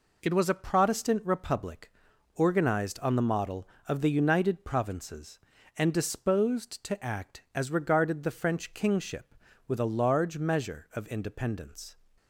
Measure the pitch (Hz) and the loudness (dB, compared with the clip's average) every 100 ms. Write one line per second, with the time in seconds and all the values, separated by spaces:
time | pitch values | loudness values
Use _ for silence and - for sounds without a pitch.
0 | _ _ 170 180 180 185 - 185 196 220 | _ _ 0 2 2 -2 2 4 4 2
1 | - 220 185 180 - 120 92 80 - _ | 0 0 0 -4 0 -2 -2 -12 -20 _
2 | _ _ _ - 165 185 151 104 101 - | _ _ _ 2 2 4 2 2 -2 -2
3 | 135 123 117 107 95 92 - - - 139 | 0 2 2 2 0 -6 -10 -16 -6 0
4 | 151 147 147 170 185 175 - 131 104 92 | 2 4 4 4 2 -2 -2 -2 -2 -6
5 | - 78 73 - _ _ - - 160 165 | -8 -14 -16 -20 _ _ -14 0 2 2
6 | 151 - - 190 220 247 - - - 202 | -2 -2 2 2 2 0 -6 -16 -8 -6
7 | 127 104 - - _ 135 135 165 147 156 | -4 -6 -8 -16 _ -6 -2 -2 2 2
8 | 160 156 151 - 170 170 - - 208 196 | 2 -2 -4 -2 -2 -2 -6 -2 0 0
9 | - - - _ _ _ - 127 117 113 | -2 -12 -12 _ _ _ -6 -2 0 2
10 | 120 139 170 156 160 160 110 78 - - | 2 2 0 -2 -2 -2 -2 -10 -10 -12
11 | 101 110 101 - 123 98 73 - - - | -8 -6 -6 -4 -4 -4 -10 -16 -18 -20
12 | _ _ | _ _